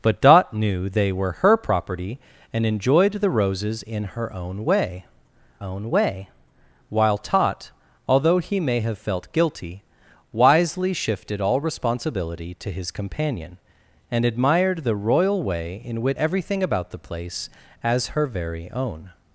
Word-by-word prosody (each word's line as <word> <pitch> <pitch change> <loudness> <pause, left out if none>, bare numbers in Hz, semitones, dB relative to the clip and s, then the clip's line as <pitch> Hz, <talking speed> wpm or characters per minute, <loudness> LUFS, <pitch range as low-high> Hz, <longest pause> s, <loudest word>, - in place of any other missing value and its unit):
But 110 -1 +1
Dot 150 +1 +9
knew 100 -3 -1
they 100 -1 +1
were 95 0 -2
her 210 +4 +6
property 100 - -3 0.3
and 115 0 0
enjoyed 130 - +4
the 205 -1 +1
roses 105 - -1
in 105 -1 -5
her 115 +4 -6
own 95 +3 -7
way 90 0 0 0.6
own 100 +4 -7
way; 95 -1 0 0.6
while 110 -1 +2
Tot, - - 0 0.4
although 160 +7 +5
he 195 +3 -2
may 125 -8 0
have 110 -2 -3
felt 95 -4 -5
guilty, 100 - -1 0.5
wisely 165 +9 +4
shifted 105 - -3
all 120 +8 +2
responsibility 110 - -4
to 100 - -8
his 90 -1 -6
companion, 100 - -5 0.5
and 120 0 +1
admired 155 +9 +2
the 115 -4 0
royal 175 - +2
way 85 - -5
in 115 -1 -5
which 135 +1 -1
everything 190 +5 -1
about 90 - -1
the - - -9
place 85 +1 -8 0.3
as 120 +1 +1
her 150 0 0
very 85 - -7
own. 110 -9 -6
110 Hz, 145 wpm, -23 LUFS, 95-145 Hz, 0.6 s, Dot